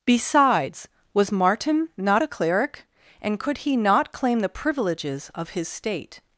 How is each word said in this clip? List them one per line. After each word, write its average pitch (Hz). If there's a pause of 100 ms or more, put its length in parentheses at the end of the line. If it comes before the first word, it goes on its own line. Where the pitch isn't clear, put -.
Besides, 240 (260)
was 202
Martin 220
not 202
a 302
cleric, 190 (340)
and 214
could 285
he 277
not 208
claim 240
the 196
privileges 175
of 165
his 165
state - (160)